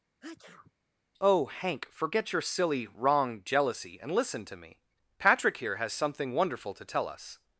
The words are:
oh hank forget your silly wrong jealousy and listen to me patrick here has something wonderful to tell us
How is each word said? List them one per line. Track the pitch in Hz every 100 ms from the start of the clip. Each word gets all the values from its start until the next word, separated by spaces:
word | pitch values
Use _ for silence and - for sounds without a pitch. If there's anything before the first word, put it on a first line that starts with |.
| _ _ 302 330 - - - _ _ _ _ _
oh | 196 185 139
hank | - 185 143 -
forget | - 165 220 208
your | 170
silly | - - 175 139 110
wrong | 98 135 143 127 110
jealousy | - 135 139 110 92 87
and | 113
listen | 190 262 123
to | 101 92
me | 82 - _ _ _ _
patrick | 190 233 - -
here | 113 98
has | 113
something | - 151 143 135
wonderful | 127 190 127 104
to | 95
tell | 101 143 98
us | 73 - - _